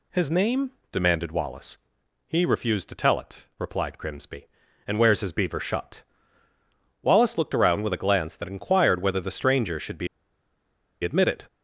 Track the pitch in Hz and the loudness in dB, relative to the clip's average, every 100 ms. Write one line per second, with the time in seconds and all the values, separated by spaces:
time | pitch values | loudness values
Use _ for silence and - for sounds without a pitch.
0 | _ 180 147 170 214 262 269 _ _ 95 | _ -2 2 2 2 0 -2 _ _ 0
1 | 90 85 82 82 71 65 - - _ _ | 2 2 0 -4 -6 -8 -14 -16 _ _
2 | _ _ _ 165 170 117 120 104 - - | _ _ _ -2 0 0 0 -2 -2 0
3 | 139 85 - - _ _ 90 95 78 - | 0 0 -4 -20 _ _ -6 -4 -4 -6
4 | 78 71 - 73 _ _ _ _ - 107 | -10 -10 -12 -16 _ _ _ _ -6 2
5 | 113 104 98 87 92 78 - 90 - - | 4 4 0 -2 -4 -4 -4 -6 -6 -20
6 | _ _ _ _ _ _ _ _ _ _ | _ _ _ _ _ _ _ _ _ _
7 | 123 175 240 - 156 127 98 87 107 92 | 2 4 4 0 -2 2 4 4 0 -2
8 | 98 98 78 - 90 95 - 190 135 90 | 2 2 0 -6 -8 -10 0 2 4 2
9 | 95 92 90 - 131 135 101 80 - 80 | 0 -2 -4 -2 0 0 -2 -4 -8 -8
10 | 90 _ _ _ _ _ _ _ _ _ | -8 _ _ _ _ _ _ _ _ _
11 | 87 156 175 - - _ | -2 2 0 -2 -12 _